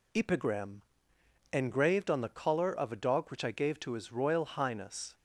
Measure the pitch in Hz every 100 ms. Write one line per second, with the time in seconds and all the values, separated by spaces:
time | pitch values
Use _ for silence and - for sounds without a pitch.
0 | _ 214 - 170 123 104 101 101 _ _
1 | _ _ _ _ _ 143 131 120 151 196
2 | 190 143 117 - 165 156 185 - 131 110
3 | 127 139 165 131 123 107 147 151 - 117
4 | - 117 139 165 151 - 131 107 92 -
5 | - -